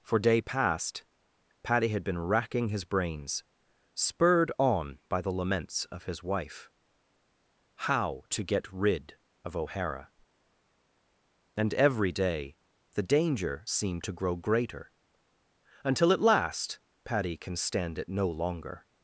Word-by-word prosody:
For 110 - +1
day 115 +1 +5
past - - -1 0.6
Paddy 120 -1 +3
had 105 -2 -2
been 90 -3 -3
racking 110 +6 +1
his 105 -3 -3
brains, 85 -6 -2 0.5
spurred 170 -1 +4
on 90 - +2
by 90 - 0
the 95 - -2
laments 90 -2 -1
of 90 +1 -13
his 90 -1 -7
wife, 95 -2 -5 1.0
how - - -1
to - - 0
get - - -1
rid 100 +2 0 0.3
of - - -8
O'Hara, - - -4 1.4
and 110 0 +1
every 125 -9 +4
day 80 -7 -2 0.4
the 105 - -1
danger 135 - +1
seemed 90 -5 -1
to - - -4
grow 90 0 -2
greater, 110 +7 -1 0.9
until 165 +7 +5
at 190 - +4
last 225 -1 +3 0.2
Paddy 90 -6 -2
can 90 -2 -8
stand 85 -1 -1
it - - -5
no 95 +1 0
longer. 85 0 -6
95 Hz, 130 wpm, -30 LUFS, 85-115 Hz, 1.4 s, day